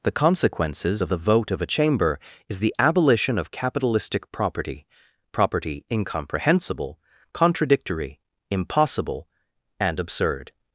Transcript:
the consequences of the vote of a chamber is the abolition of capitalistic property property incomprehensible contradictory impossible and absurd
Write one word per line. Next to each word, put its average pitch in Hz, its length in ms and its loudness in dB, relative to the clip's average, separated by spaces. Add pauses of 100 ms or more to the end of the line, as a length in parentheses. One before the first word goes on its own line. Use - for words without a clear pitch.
the 107 80 0
consequences 101 920 0
of 85 100 -2
the 90 100 -2
vote 107 340 0
of 90 100 -2
a 85 40 -2
chamber 95 540 0 (300)
is 95 100 -8
the 107 180 0
abolition 135 600 2
of 82 140 -4
capitalistic 120 760 -2
property 82 560 -4 (460)
property 82 580 -2
incomprehensible 78 1080 -2 (340)
contradictory 135 880 0 (300)
impossible 90 760 -2 (520)
and 85 180 0
absurd 82 540 -4 (220)